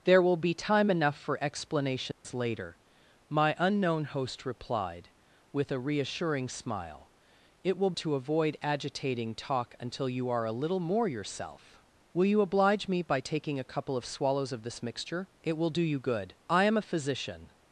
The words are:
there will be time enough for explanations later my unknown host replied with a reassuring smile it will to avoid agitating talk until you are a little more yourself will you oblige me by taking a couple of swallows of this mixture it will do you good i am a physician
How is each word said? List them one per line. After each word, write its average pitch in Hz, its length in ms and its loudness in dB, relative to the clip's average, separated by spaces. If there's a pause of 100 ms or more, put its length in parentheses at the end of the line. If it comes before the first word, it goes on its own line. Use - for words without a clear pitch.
there 185 180 10
will 180 160 4
be 170 180 0
time 208 340 4
enough 156 260 4
for - 280 -4
explanations - 880 -4
later 110 460 -4 (500)
my 151 300 2
unknown 175 460 2
host 131 420 -6
replied 95 640 -4 (420)
with 139 180 0
a 135 80 0
reassuring 139 720 -2
smile 87 640 -8 (520)
it 180 140 0
will 190 140 2
to 165 240 -2
avoid 151 480 0
agitating 135 720 -2
talk - 440 -4
until 127 300 -4
you 127 220 -2
are 117 160 0
a 110 120 -2
little 175 220 -2
more 202 260 0
yourself 95 760 -8 (300)
will 180 120 4
you 208 140 6
oblige 196 480 4
me 180 140 2
by 139 180 0
taking 147 380 -2
a 127 120 -8
couple 139 260 -2
of 120 100 -4
swallows 135 460 0
of 113 100 -8
this 120 200 -8
mixture 165 460 -6 (140)
it 156 160 -2
will 165 120 0
do 170 120 0
you 147 180 0
good 107 340 -2 (140)
i 180 160 4
am 220 140 4
a 202 40 0
physician 123 680 -4 (180)